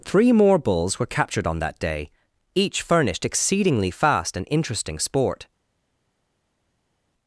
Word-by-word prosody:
Three 215 +7 +4
more 205 -4 +6
bulls 95 - -2
were - - -1
captured - - -2
on 80 0 -3
that 80 -1 -5
day; 75 -3 -5 0.5
each 190 0 +1
furnished 160 - +1
exceedingly 150 - +1
fast 90 - 0
and 90 - -7
interesting 120 - -3
sport. - - -2
115 Hz, 125 wpm, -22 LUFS, -, 0.5 s, more